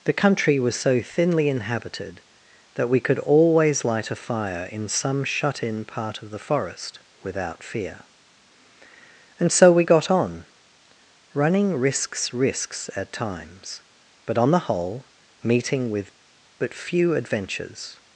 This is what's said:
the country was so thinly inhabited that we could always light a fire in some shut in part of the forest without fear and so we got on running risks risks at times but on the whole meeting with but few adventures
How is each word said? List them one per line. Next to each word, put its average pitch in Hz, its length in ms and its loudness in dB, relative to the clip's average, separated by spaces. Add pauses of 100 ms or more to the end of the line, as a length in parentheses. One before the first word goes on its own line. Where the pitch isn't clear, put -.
the 151 80 2
country 185 460 4
was 123 160 0
so 127 240 2
thinly 165 480 0
inhabited 107 720 -6 (540)
that 123 140 -2
we 127 100 4
could 131 200 0
always 156 680 4
light 110 240 0
a 117 60 -4
fire 98 560 -4
in 107 160 -6
some 139 360 -2
shut - 380 -4
in 110 240 -4
part 110 380 -8
of 104 80 -16
the 104 80 -10
forest 107 600 -6 (220)
without 90 400 -8
fear 92 440 -10 (1300)
and 170 120 2
so 180 200 8
we 170 120 6
got 165 260 6
on 95 360 0 (920)
running 175 420 2
risks - 560 -2
risks - 600 -2
at 98 180 -6
times 92 680 -10 (440)
but 110 140 0
on 120 100 4
the 175 160 2
whole 98 400 -4 (380)
meeting 120 480 0
with 101 200 -4 (460)
but - 160 -6
few 175 400 0
adventures 110 840 -6 (160)